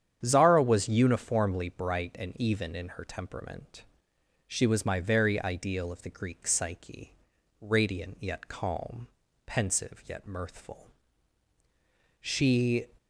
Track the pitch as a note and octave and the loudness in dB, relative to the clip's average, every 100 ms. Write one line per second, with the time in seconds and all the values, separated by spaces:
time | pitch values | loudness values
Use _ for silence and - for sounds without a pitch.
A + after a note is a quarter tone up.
0 | _ _ A#2+ C3+ E3 E3+ B2 G#2+ A2 A2 | _ _ 2 6 8 8 6 2 4 4
1 | B2+ A#2 - A2+ G#2 F2+ F2 - F2+ F2+ | 6 4 0 0 0 0 -4 -4 -2 -2
2 | F2 - F#2 - A#2 G#2 E2+ F2+ F2 - | -4 -8 -10 -2 -2 0 -4 -8 -10 -12
3 | - - F#2 - - G1+ - - - _ | -10 -10 -10 -10 -10 -14 -16 -20 -20 _
4 | _ _ _ _ _ - A#2+ A2 G#2 F#2 | _ _ _ _ _ 0 2 2 0 -2
5 | F#2 A2 G#2+ G2+ F#2+ F2+ G2+ F#2 F2 F2+ | 2 4 4 2 -2 -4 -4 -4 -4 -8
6 | G2 - F#2 E2 - - E2+ F2 - - | -12 -8 -10 -8 -2 -2 -2 -8 -14 -18
7 | - _ _ _ _ _ G#2 A2 G#2+ F#2 | -18 _ _ _ _ _ 0 2 2 -2
8 | F2+ - G2 E2+ - - G2 E2+ - A#2+ | -8 -10 -8 -8 -12 -6 -4 -4 -8 -12
9 | A#2+ _ _ _ - - G2 - - - | -14 _ _ _ -6 -2 0 -2 -4 -16
10 | - - - F#2 F2 - - - - _ | -14 -14 -10 -8 -10 -12 -18 -18 -20 _
11 | _ _ _ _ _ _ _ _ _ _ | _ _ _ _ _ _ _ _ _ _
12 | _ _ - - C#3 B2 B2 A#2+ - _ | _ _ -8 0 2 4 2 0 -4 _